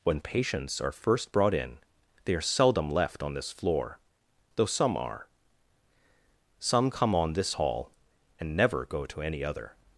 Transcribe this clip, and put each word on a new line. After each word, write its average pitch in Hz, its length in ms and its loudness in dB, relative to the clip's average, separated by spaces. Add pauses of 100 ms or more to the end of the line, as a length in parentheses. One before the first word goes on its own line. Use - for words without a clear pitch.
When 78 160 2
patients 82 640 -4
are 67 100 -2
first - 400 0
brought 101 220 4
in 64 240 -4 (480)
they 98 80 0
are 82 140 -2
seldom 104 440 4
left 80 300 0
on 71 140 -4
this 69 160 -8
floor, 78 480 -2 (560)
though 113 100 4
some 117 320 0
are.. 58 300 -8 (1300)
Some 123 300 2
come 113 240 2
on 82 200 2
this 90 220 -2
hall 64 380 -2 (480)
and 80 180 -6
never 92 300 2
go 73 200 -6
to - 160 -10
any 76 200 -4
other. 71 320 -6 (240)